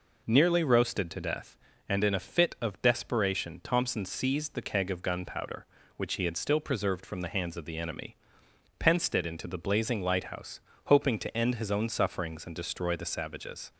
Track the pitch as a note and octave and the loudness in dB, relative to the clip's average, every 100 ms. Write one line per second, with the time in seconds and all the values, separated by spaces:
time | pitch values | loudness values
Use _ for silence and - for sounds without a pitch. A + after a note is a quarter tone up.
0 | _ _ - A#2 F3 E3+ D#3 A#2+ A#2+ - | _ _ 4 6 8 4 6 6 6 0
1 | F2 - E2+ - - - - _ - G2+ | -2 -4 -4 -4 -8 -20 -20 _ -2 2
2 | G#2 G2 - - F3 - A2+ - A#2+ A#2 | 4 2 0 2 2 0 -6 2 2 2
3 | - A#2 G2 F#2+ E2+ D#2+ - B2 B2 - | -2 0 2 0 -6 -10 0 2 2 -4
4 | G2 - C3 C#3 D3+ - - G2+ F#2 F2+ | -4 -2 -2 -2 -4 -8 -2 -2 0 -2
5 | F#2 F2+ F2+ E2 - - - - - - | -2 -2 -4 -6 -6 -10 -14 -20 -20 -8
6 | F#2+ - F2+ E2 - D3+ - A#2 G2+ F#2 | -6 -2 -2 -2 0 -2 0 -2 0 -2
7 | - F#2+ F2 G2+ F2 E2 D#2 D#2+ E2 - | -4 -6 -2 -2 -2 -4 -6 -6 -6 -6
8 | - - _ - - _ _ _ D#3+ F3 | -10 -16 _ -20 -20 _ _ _ 2 2
9 | - G2 E2 E2 D2+ F2 G2 G#2 A2 A2+ | 0 -2 -2 -6 -8 -6 0 0 2 0
10 | F2+ F#2 - - - - _ - - C#3+ | 2 0 -2 -12 -12 -16 _ -20 4 6
11 | C#3+ A2 - A2+ A#2+ A2+ G#2 G2+ A2+ - | 6 -2 -2 0 0 0 0 0 0 0
12 | F#2+ - E2 D#2+ - E2 D#2+ - F2 E2+ | 0 0 -6 -6 -8 -6 -6 -2 -2 -2
13 | E2 - D#2 D#2 - - - | -4 -6 -6 -8 -10 -12 -14